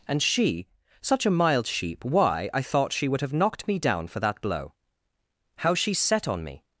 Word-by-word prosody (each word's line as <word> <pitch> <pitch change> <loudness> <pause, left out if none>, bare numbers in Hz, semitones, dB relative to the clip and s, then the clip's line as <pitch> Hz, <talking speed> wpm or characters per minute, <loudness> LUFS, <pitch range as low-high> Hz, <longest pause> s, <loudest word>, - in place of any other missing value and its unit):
And 145 +1 -1
she, 95 - +2 0.3
such 265 -2 +1
a 210 - +4
mild 160 -9 +3
sheep, 85 +4 -4
why, 185 +10 +2
I 135 - +1
thought 135 +1 0
she 145 - 0
would 135 +1 -1
have 145 -1 -4
knocked 195 +8 0
me 200 -3 0
down 85 - 0
for 110 - -8
that 105 -1 -2
blow. - - -5 0.8
How 165 +2 +2
she 200 +3 +1
set 220 +3 +2
on 85 -5 -3
me! 70 -3 -13
145 Hz, 205 wpm, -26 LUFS, -, 0.8 s, a